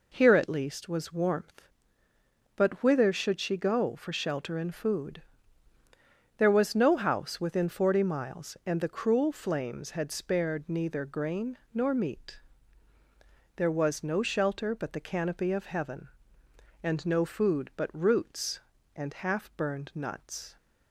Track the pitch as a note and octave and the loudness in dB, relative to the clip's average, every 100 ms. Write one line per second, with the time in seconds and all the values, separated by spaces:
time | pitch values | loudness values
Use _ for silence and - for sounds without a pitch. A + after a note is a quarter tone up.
0 | _ - B3+ F#3+ - D3+ C3+ - - E3+ | _ 6 8 8 4 -2 -4 -6 -6 -6
1 | - E3+ F3+ D#3 - - _ _ _ _ | -4 -2 0 0 -6 -20 _ _ _ _
2 | _ _ _ _ _ - G3 F#3 B3 C#4 | _ _ _ _ _ 2 2 4 4 6
3 | G#3 F#3+ - F#3+ - F#3+ G3 A#3 E3 - | 4 4 -2 -2 -2 -2 0 0 0 -4
4 | - E3 E3+ C#3+ - E3 E3+ - A3 F#3+ | -8 -6 -4 -4 -4 -4 -4 -4 -2 -2
5 | D3 D3+ - _ _ _ _ _ _ _ | -4 -12 -20 _ _ _ _ _ _ _
6 | _ _ _ _ G#3+ G3+ G3+ G#3+ B3+ D#4+ | _ _ _ _ 4 6 4 4 4 4
7 | G3+ A#2 - - E3+ F#3 F3 - F#3+ F#3+ | 2 -2 -4 -6 -2 0 -2 2 2 4
8 | G3 D3 B2+ - - - - E3+ E3+ - | 0 -2 -6 -12 -16 -10 -4 -2 -2 -2
9 | A3+ A#3 D4+ - - D3+ B2 C#3 D3 E3+ | 2 2 2 -2 -4 -2 -4 -8 -8 -6
10 | D3 - - F3+ E3 D#3 D3+ E3 E3 D3+ | -6 -6 -2 0 0 -4 -4 -2 -2 -4
11 | C#3 D3+ D3+ F3+ A#3+ B3+ _ A3+ C4 C4 | -4 -4 -2 -2 -6 -8 _ -2 0 0
12 | E3 - - - - _ _ - _ _ | -2 -4 -14 -20 -20 _ _ -20 _ _
13 | _ _ - _ _ - E3+ D#3+ D#3 D3 | _ _ -20 _ _ -2 0 2 0 0
14 | D3+ E3+ A#3 - G3 G3+ G#3+ A3+ F3 D3+ | -2 -2 0 2 0 0 -6 -4 -6 -8
15 | - F3+ E3+ F3 F#3 G3 - F3 C3+ C#3 | -6 -2 -2 -2 -2 -2 -4 -6 -6 -10
16 | C#3+ - _ - _ - - _ E3+ D#3+ | -14 -20 _ -20 _ -20 -20 _ -2 -2
17 | F3 E3+ E3 - G#3+ D3+ C3 - D#3 D#3 | 2 2 0 2 2 2 -2 -6 -6 2
18 | F#3 A#3 - - - - _ _ _ - | 4 4 0 -8 -8 -8 _ _ _ -8
19 | C#3+ - F#3 G3+ - - D3+ C#3 C#3+ D#3 | -8 -4 -4 -4 -6 -6 -4 -4 -10 -8
20 | C#3 - _ - - - _ _ _ | -8 -8 _ -16 -16 -20 _ _ _